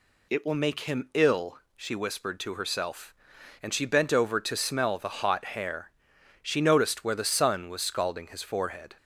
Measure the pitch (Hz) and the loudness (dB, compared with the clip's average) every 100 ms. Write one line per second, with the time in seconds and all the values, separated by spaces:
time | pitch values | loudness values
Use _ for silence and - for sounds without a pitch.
0 | _ _ _ 143 151 151 147 147 - 131 | _ _ _ -2 0 0 0 -2 -4 -4
1 | - 151 151 98 87 - _ _ - 107 | -2 6 6 6 -2 -10 _ _ -8 -4
2 | 101 - 98 92 110 95 92 - 87 - | -4 -4 -8 -6 -8 -6 -4 -4 -4 -8
3 | - _ _ - - - 110 - 131 147 | -18 _ _ -20 -20 -12 -6 -4 2 2
4 | 151 131 113 110 - 117 - 135 120 95 | 4 4 4 0 -2 -4 -2 0 0 0
5 | 101 - 101 92 - - 92 82 - _ | -6 0 2 2 -2 -6 -6 -8 -12 _
6 | _ _ _ _ - 147 156 156 107 - | _ _ _ _ -4 2 6 6 4 0
7 | 113 107 107 - 139 98 87 90 - - | -2 -2 0 2 2 2 -6 -6 -4 0
8 | 90 87 85 - - 101 92 85 78 - | -2 -2 -12 -14 -6 -2 -2 -6 -16 -20